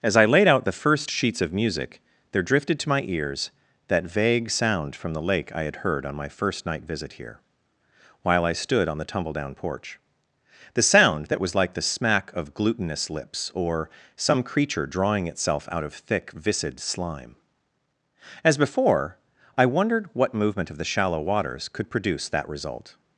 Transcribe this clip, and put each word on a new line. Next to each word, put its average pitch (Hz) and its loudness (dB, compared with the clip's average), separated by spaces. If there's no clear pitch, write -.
As 107 4
I 110 10
laid 165 6
out 147 6
the - 2
first 151 0
sheets - -2
of 82 0
music, 90 -2
there 95 0
drifted 143 2
to - -4
my 139 0
ears 73 -4
that 87 2
vague 113 0
sound 92 0
from 85 -6
the 78 -4
lake 85 -2
I 80 -4
had 76 -4
heard 73 -4
on 71 -6
my 73 -8
first - -4
night 78 -4
visit 73 -10
here, - -16
while 87 4
I 85 2
stood 101 0
on 76 -4
the 78 -6
tumble 82 -4
down 71 -6
porch. - -8
The 120 2
sound 92 6
that - -2
was 92 -2
like 92 2
the 90 -6
smack 107 0
of 76 -6
glutinous 92 -2
lips, - -8
or 85 -2
some 127 0
creature 143 -2
drawing 95 0
itself 76 -4
out 85 -4
of 76 -8
thick, - -4
viscid 80 -4
slime. 76 -8
As 156 6
before, 135 2
I 127 6
wondered 196 2
what 127 0
movement 104 0
of 73 -12
the 80 -6
shallow 92 0
waters 78 -2
could - -8
produce 95 -2
that 78 -2
result. 73 -10